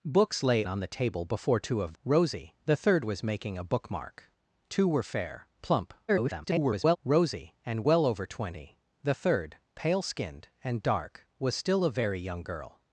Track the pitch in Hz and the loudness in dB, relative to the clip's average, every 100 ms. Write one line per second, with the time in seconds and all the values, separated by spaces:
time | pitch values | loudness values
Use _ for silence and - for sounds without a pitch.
0 | 156 156 214 - 131 117 101 98 92 - | 2 4 4 2 2 2 2 -2 -4 -2
1 | 123 85 87 107 - 117 - 113 87 80 | -2 -2 -4 -2 2 0 2 -2 -2 -6
2 | 123 151 170 87 - _ - 151 214 175 | 0 2 2 -2 -12 _ 0 2 4 2
3 | 110 101 110 107 110 92 92 123 - 87 | 0 -2 -2 -2 -4 -6 -2 -2 -2 -8
4 | 67 - - _ _ _ _ - 190 147 | -8 -16 -20 _ _ _ _ 0 2 2
5 | - 110 85 - - _ - 139 95 - | -2 -4 -6 -10 -18 _ 0 0 0 -12
6 | - 196 131 - - 170 139 104 156 175 | -2 0 0 -4 -2 0 2 2 2 2
7 | 120 151 170 95 - _ - 113 110 170 | 2 4 4 -2 -12 _ -4 0 4 4
8 | 143 104 95 - 101 87 67 _ _ _ | 4 0 -6 -4 -6 -6 -14 _ _ _
9 | 143 - 185 120 78 - _ - 156 190 | -2 0 2 0 -2 -14 _ -6 0 0
10 | 180 - 95 73 - _ 131 120 135 101 | -2 -6 -8 -8 -20 _ -4 -2 0 0
11 | - - _ _ 131 - - 190 170 123 | -2 -16 _ _ -4 -2 0 2 2 2
12 | 107 95 90 87 87 82 65 _ _ | 0 -2 -4 -6 -6 -8 -10 _ _